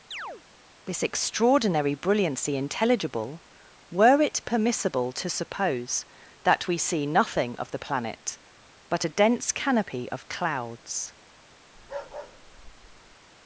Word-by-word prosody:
This - - -4
extraordinary 210 - +2
brilliancy 155 -5 0
intelligible 155 - -1 0.5
were 235 - +7
it 300 - +2
permissible 210 - 0
to 180 +6 -4
suppose 170 -9 -2 0.4
that - - +3
we 175 -1 0
see 155 -2 0
nothing 145 - +1
of - - -8
the - - -6
planet - - -5 0.5
but 170 0 0
a 170 - 0
dense 215 +9 +3
canopy 210 - -1
of 130 - -9
clouds. 125 -9 -4
170 Hz, 100 wpm, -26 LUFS, 140-215 Hz, 0.5 s, were